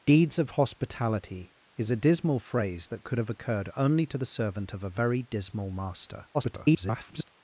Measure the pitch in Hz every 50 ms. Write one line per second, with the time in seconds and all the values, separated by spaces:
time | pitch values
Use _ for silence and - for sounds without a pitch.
0 | _ - 143 156 170 156 - - 151 - - - 139 - - _ 123 - - -
1 | 123 113 110 101 - - 98 90 90 - _ _ _ _ _ - 113 107 123 110
2 | 117 147 170 165 - 165 143 120 - - - 123 107 95 90 87 - - 117 101
3 | _ - 123 117 113 107 113 - - - 113 101 95 - - 135 135 139 151 160
4 | 165 - - 131 131 - - - 113 104 92 107 98 - - 95 101 95 90 -
5 | 117 120 123 127 127 _ 113 104 92 - - 110 98 98 95 95 95 92 90 -
6 | - - - - - _ _ 143 123 120 - - - 147 160 - 90 98 113 -
7 | - - - - - _ _ _